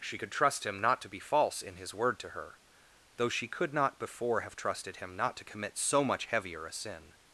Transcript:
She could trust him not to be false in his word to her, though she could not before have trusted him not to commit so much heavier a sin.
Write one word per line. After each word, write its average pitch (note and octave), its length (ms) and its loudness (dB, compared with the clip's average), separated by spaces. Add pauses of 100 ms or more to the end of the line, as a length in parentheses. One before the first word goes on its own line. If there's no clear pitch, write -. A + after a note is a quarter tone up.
She - 160 -8
could G2+ 160 -6
trust - 340 4
him G2 140 -2
not A#2+ 220 4
to G#2 80 -10
be G2 100 -10
false - 420 4
in F#2 140 -10
his F#2 180 -10
word A2 260 2
to F2+ 100 -8
her, D#2+ 300 -10 (580)
though A#2+ 120 4
she A#2 180 -2
could D#3 260 -2
not C#3+ 260 2
before A#2 400 0
have G2 160 -6
trusted F#2+ 400 -4
him F#2 200 -10
not A#2 220 0
to A2 60 -12
commit - 340 -8
so C#3+ 260 4
much A2 220 2
heavier F2 400 -2
a E2 60 -10
sin. E2+ 420 -10 (200)